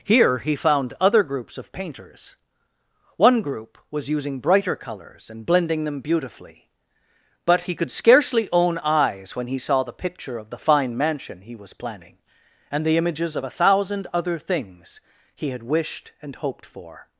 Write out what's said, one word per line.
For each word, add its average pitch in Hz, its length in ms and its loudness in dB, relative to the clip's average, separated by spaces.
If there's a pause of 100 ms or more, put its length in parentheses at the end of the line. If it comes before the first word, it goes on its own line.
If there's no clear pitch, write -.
Here 185 360 4
he 151 160 -2
found 143 440 0
other 202 240 4
groups 139 340 -8
of 123 140 -12
painters. - 640 -12 (800)
One 233 240 6
group 127 360 -8 (140)
was 139 180 -4
using 143 300 -2
brighter 180 360 2
colours - 540 -14
and 110 160 -12
blending 165 380 0
them 147 180 -6
beautifully. 139 680 -6 (800)
But 175 180 4
he 175 140 -6
could - 160 -2
scarcely 240 600 6
own 175 260 2
eyes 131 580 0
when 123 120 -4
he 131 100 -2
saw 131 260 2
the 123 100 -8
picture 143 440 -6
of 107 120 -10
the 120 80 -8
fine 139 380 2
mansion 131 460 -2
he 113 140 -12
was 101 180 -12
planning, 107 440 -10 (540)
and 151 140 -2
the 160 120 4
images 165 380 -2
of 135 100 -2
a 131 60 -6
thousand 196 640 2
other 170 260 -2
things 98 640 -6 (340)
he 147 160 -4
had 123 120 -8
wished 156 580 -2
and 143 160 -12
hoped - 300 -6
for. 82 420 -16 (120)